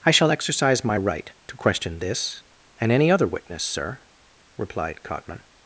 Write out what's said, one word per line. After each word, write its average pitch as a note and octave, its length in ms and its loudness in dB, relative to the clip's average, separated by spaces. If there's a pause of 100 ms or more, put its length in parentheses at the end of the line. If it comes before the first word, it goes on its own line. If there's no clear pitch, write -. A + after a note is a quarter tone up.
"I E3 60 8
shall D#3+ 200 6
exercise C#3+ 520 0
my G#2+ 140 0
right F#2+ 380 -2 (140)
to - 100 -16
question F2+ 420 0
this - 440 -6 (380)
and A2+ 120 2
any D3+ 180 4
other F3 160 4
witness, - 380 -8
sir," E2 360 -6 (560)
replied E2 460 -6
Cotman. - 380 -10 (240)